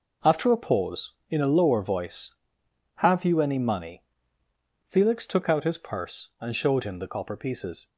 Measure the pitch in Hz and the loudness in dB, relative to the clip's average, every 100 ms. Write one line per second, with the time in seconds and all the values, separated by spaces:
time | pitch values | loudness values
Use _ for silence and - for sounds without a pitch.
0 | _ _ 156 160 247 233 - 110 87 87 | _ _ 2 4 2 0 2 0 0 -8
1 | - _ _ 156 139 156 170 113 95 92 | -12 _ _ -2 2 4 4 2 0 -2
2 | 90 - - _ _ _ _ _ _ - | -2 -6 -8 _ _ _ _ _ _ 0
3 | 180 185 175 165 143 135 120 98 82 87 | 2 2 2 2 2 0 0 -2 -6 -16
4 | _ _ _ _ _ _ _ _ _ 190 | _ _ _ _ _ _ _ _ _ 2
5 | 208 226 - 185 180 156 156 160 - 98 | 2 0 -2 -2 2 0 0 -6 -8 -8
6 | 87 - - _ 117 117 143 135 107 90 | -6 -8 -10 _ -6 0 2 2 -2 -8
7 | 92 - - 104 131 123 92 82 - | -6 -6 -6 -6 -6 -6 -6 -10 -14